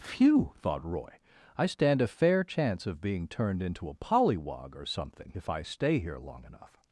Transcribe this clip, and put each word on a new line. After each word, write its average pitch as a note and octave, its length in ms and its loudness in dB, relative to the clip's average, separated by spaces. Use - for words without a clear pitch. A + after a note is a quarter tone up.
"Phew!" C#4 560 4
thought D2 260 -2
Roy. E2 360 -8
"I C#3+ 80 2
stand C#3+ 340 4
a A#2+ 60 4
fair F3+ 360 4
chance C3 440 -2
of E2 140 -6
being F#2 260 -2
turned G2 340 -2
into F2+ 260 -4
a C#2+ 60 -8
pollywog D#2 800 -2
or D2 120 -12
something - 480 -8
if - 160 -6
I D#2 120 -4
stay D3 360 -2
here E2 200 -6
long C2+ 260 -14
enough." - 340 -20